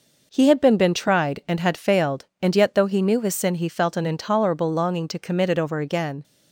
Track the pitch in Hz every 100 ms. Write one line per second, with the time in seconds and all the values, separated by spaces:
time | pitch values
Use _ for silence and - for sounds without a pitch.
0 | _ _ _ - 269 294 269 208 185 175
1 | - 185 147 143 - 170 175 170 - 190
2 | 151 135 - _ 185 190 208 - 196 196
3 | 190 233 208 - 185 175 170 - 170 180
4 | 165 160 - 214 208 160 165 160 175 175
5 | 160 175 - 180 185 165 156 156 147 170
6 | 156 139 - _ _